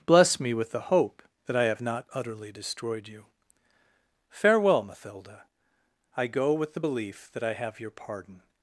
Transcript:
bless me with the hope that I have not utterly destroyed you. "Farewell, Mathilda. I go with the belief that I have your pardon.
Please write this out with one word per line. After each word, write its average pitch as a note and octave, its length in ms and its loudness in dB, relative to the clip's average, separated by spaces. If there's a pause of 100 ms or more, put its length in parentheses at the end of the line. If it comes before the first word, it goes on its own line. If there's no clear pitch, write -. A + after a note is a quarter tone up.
bless E3+ 340 8
me A#2+ 140 -4
with A2+ 180 -4
the A#2 100 -6
hope D#3+ 420 0 (240)
that B2+ 80 -6
I B2 80 2
have A2 180 0
not A#2+ 320 -6
utterly A2 380 -10
destroyed G#2+ 560 -8
you. G#2+ 200 -20 (1000)
"Farewell, G3+ 540 4
Mathilda. G2+ 600 -18 (720)
I B2 100 -2
go C3+ 280 0
with D#3 200 -2
the E3+ 80 -6
belief B2 540 -6
that A#2 100 -6
I A2+ 120 -2
have A2+ 260 -8
your A2 100 -10
pardon. G2 540 -14 (180)